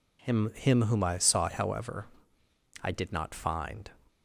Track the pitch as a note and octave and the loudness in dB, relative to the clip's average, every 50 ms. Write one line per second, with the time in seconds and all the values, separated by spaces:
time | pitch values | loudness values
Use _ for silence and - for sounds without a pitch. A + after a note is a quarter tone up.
0 | _ _ _ _ - - A#2+ A2 G#2+ A2 - - - C#3 C3 B2 A2+ G#2+ A#2 G#2 | _ _ _ _ -2 0 2 2 2 0 -2 0 4 4 6 6 4 4 2 2
1 | F#2+ F2 F2 F#2 - - - F#2+ E2+ E2+ - - G2+ G2 G2+ A2 A#2 - - G2+ | 2 2 0 2 2 2 4 4 0 0 -2 -2 -2 -2 -2 -4 -6 -8 -10 -10
2 | G#2 - - - _ _ _ _ _ _ _ _ _ _ _ - - F#2+ F2 - | -12 -14 -20 -20 _ _ _ _ _ _ _ _ _ _ _ -6 -6 -4 -2 -4
3 | - - F2+ D#2+ D#2+ - - - - E2 D#2+ D#2+ D2 - - G#2+ G#2 - - - | -4 -4 -2 -4 -4 -6 -10 -4 -4 -2 -2 -2 -6 -6 -10 -12 -14 -16 -20 -20
4 | _ _ _ _ | _ _ _ _